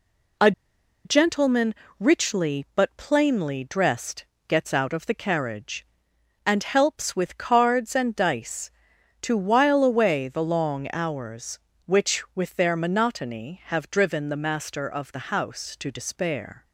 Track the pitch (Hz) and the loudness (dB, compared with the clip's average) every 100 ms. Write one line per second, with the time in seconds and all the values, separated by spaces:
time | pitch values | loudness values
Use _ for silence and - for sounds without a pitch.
0 | _ _ _ _ 214 196 _ _ _ _ | _ _ _ _ 4 4 _ _ _ _
1 | - 294 330 - 277 240 226 - - _ | 0 4 4 2 2 2 0 -4 -18 _
2 | 214 339 - 196 160 143 - - 196 - | 2 2 2 0 0 -2 -4 0 0 -2
3 | - 294 294 240 151 135 131 196 175 120 | 0 2 4 2 -2 -4 -6 0 0 0
4 | - - - _ - 160 - 143 135 165 | -6 -14 -20 _ -2 -2 2 -2 0 -4
5 | - 220 208 165 123 104 - - _ _ | -6 -6 -2 -2 -2 -6 -10 -14 _ _
6 | _ _ _ _ - 208 - 269 302 - | _ _ _ _ 0 0 2 2 2 0
7 | - - 175 - - 240 240 247 226 262 | -8 -4 -4 -6 2 4 4 2 -2 -2
8 | 247 208 180 123 107 - - _ _ _ | -2 0 0 0 -6 -14 -14 _ _ _
9 | _ _ - 226 185 233 285 285 262 226 | _ _ -2 -2 2 4 4 4 4 4
10 | 214 147 131 160 165 170 156 139 139 - | 2 2 -2 -4 0 0 0 -4 -6 -4
11 | 165 143 113 117 - - _ _ - 196 | -4 -6 -10 -12 -14 -14 _ _ 2 2
12 | - - - - 175 - 175 170 170 196 | 2 -4 -6 -6 -6 0 0 2 0 0
13 | 233 - 127 113 117 180 - 165 139 202 | 0 -2 -8 -8 -12 -16 -6 -6 -2 0
14 | 190 156 147 147 151 156 - 151 139 143 | 0 0 -4 -4 -4 -4 -6 -8 -6 -8
15 | 139 131 - 196 113 - - - 143 - | -10 -12 -4 -4 -4 -8 -14 -10 -10 -8
16 | - - 170 135 101 - _ | -12 -6 -4 -4 -8 -18 _